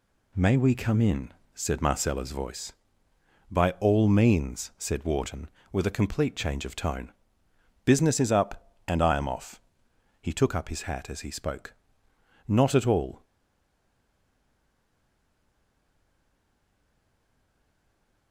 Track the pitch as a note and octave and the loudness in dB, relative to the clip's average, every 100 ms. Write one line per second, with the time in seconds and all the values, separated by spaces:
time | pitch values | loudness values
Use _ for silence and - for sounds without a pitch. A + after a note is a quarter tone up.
0 | _ _ _ G2 F#2 C3 C3 A#2+ - A2 | _ _ _ 0 2 4 4 2 0 2
1 | A2+ C#2 B1+ - _ - - D2 D2+ C2+ | 4 2 -4 -18 _ -10 -4 0 0 0
2 | D#2 C2+ C2 C#2 B1 - - _ _ _ | -2 -4 -6 -8 -8 -10 -16 _ _ _
3 | _ _ _ _ _ F2 F2+ - G#2 G#2 | _ _ _ _ _ 0 0 2 2 4
4 | G#2+ G2+ A#2 F#2 C2+ B1 - _ - D2 | 6 6 6 4 0 -8 -14 _ -6 -4
5 | D#2 C#2+ B1 C#2 D2 _ _ G2 F#2+ - | -2 -2 -4 -12 -16 _ _ -2 -2 0
6 | G2+ - D3+ - D#2+ C#2 C2+ - E2 C2 | -2 0 -4 -2 -6 -6 -8 -6 -6 -6
7 | C2 _ _ _ _ _ _ _ - C#3 | -12 _ _ _ _ _ _ _ 2 4
8 | D#3 - B2 G#2+ F#2+ - _ _ - E2+ | 4 0 2 2 2 -6 _ _ -4 2
9 | E2 C#2+ C#2 B1 - - _ _ _ _ | 2 2 -2 -8 -12 -20 _ _ _ _
10 | _ _ - - C3 E2+ - E2 - C2+ | _ _ -8 -2 0 0 -6 -10 -8 -10
11 | - C#2+ D2+ - - C2+ - _ _ _ | -10 -12 -12 -8 -8 -8 -14 _ _ _
12 | _ _ _ _ - G#2 C3+ C#3 A#2+ F#2+ | _ _ _ _ -2 2 4 2 2 0
13 | C2 - _ _ _ _ _ _ _ _ | -2 -12 _ _ _ _ _ _ _ _
14 | _ _ _ _ _ _ _ _ _ _ | _ _ _ _ _ _ _ _ _ _
15 | _ _ _ _ _ _ _ _ _ _ | _ _ _ _ _ _ _ _ _ _
16 | _ _ _ _ _ _ _ _ _ _ | _ _ _ _ _ _ _ _ _ _
17 | _ _ _ _ _ _ _ _ _ _ | _ _ _ _ _ _ _ _ _ _
18 | _ _ _ | _ _ _